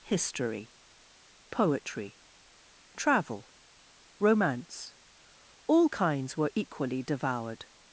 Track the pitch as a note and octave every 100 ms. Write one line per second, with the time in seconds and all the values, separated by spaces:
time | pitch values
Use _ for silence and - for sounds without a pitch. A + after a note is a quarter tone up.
0 | - F#3+ - - A#2+ G#2+ A2 - - -
1 | - - - - - - F#3+ C#3 - -
2 | G2+ - - - - - - - - -
3 | - C4 - G#2 - - - - - -
4 | - - G3+ A3 F3 B2 - - - -
5 | - - - - - - - D#4+ E4 -
6 | F3 C#3 C3 - D3+ - - - C3 C3
7 | B2 C#3 C#3 B2 A2+ A2+ - - -